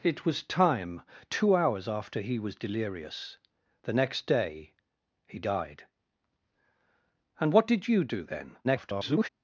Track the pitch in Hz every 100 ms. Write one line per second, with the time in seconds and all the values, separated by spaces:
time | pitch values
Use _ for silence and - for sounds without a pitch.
0 | 180 147 170 147 - 165 180 117 87 87
1 | - - - - 208 180 160 101 92 107
2 | - 110 101 120 104 - 104 107 107 90
3 | 76 - - - _ _ _ _ - 113
4 | 131 - - 135 90 78 78 _ _ _
5 | _ _ _ 101 104 98 78 76 - _
6 | _ _ _ _ _ _ _ _ _ _
7 | _ _ _ - 156 190 220 233 - 220
8 | 139 107 80 73 69 - 127 135 - 101
9 | 95 160 - _